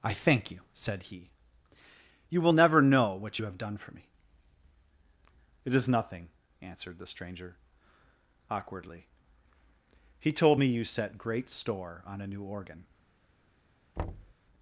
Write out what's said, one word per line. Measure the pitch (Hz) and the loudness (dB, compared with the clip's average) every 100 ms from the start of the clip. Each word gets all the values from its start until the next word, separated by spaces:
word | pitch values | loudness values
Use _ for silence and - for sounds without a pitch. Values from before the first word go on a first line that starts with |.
"I | 95 | -4
thank | 98 - 127 - | 0 2 2 0
you," | 90 _ | -16 _
said | - - 98 | -10 -8 -8
he. | - 92 90 _ _ _ _ _ - - _ _ _ | -10 -18 -18 _ _ _ _ _ -20 -20 _ _ _
"You | 175 | 2
will | 170 | 6
never | 160 165 156 | 8 8 8
know | 139 135 110 | 8 6 4
what | 95 107 - | -2 -8 -8
you | |
have | 107 92 | -8 -8
done | 107 104 | -8 -10
for | - | -12
me." | - _ _ _ _ _ _ _ _ _ _ _ _ _ _ _ _ | -20 _ _ _ _ _ _ _ _ _ _ _ _ _ _ _ _
"It | 131 | 0
is | 131 120 | 0 2
nothing," | 120 - 90 85 _ _ _ | 0 0 -12 -16 _ _ _
answered | 90 85 90 87 | -18 -14 -14 -14
the | 90 | -16
stranger, | - 90 90 90 90 _ _ _ _ _ _ _ _ _ | -14 -12 -12 -14 -18 _ _ _ _ _ _ _ _ _
awkwardly. | 104 - 95 85 85 _ _ _ _ _ _ _ _ _ _ _ _ | -6 -6 -14 -14 -20 _ _ _ _ _ _ _ _ _ _ _ _
"He | 156 | -2
told | 156 160 139 | 4 4 6
me | 139 | 4
you | 117 | 0
set | 110 - 104 - | -4 -4 -6 -8
great | 113 113 127 | -6 -6 -6
store | - - 98 87 85 - | -10 -8 -8 -10 -14 -14
on | 98 | -12
a | 98 | -10
new | 101 | -10
organ." | 98 101 87 80 - _ _ _ _ _ _ _ _ _ _ - - - - _ _ _ | -10 -12 -12 -18 -20 _ _ _ _ _ _ _ _ _ _ -8 -8 -10 -20 _ _ _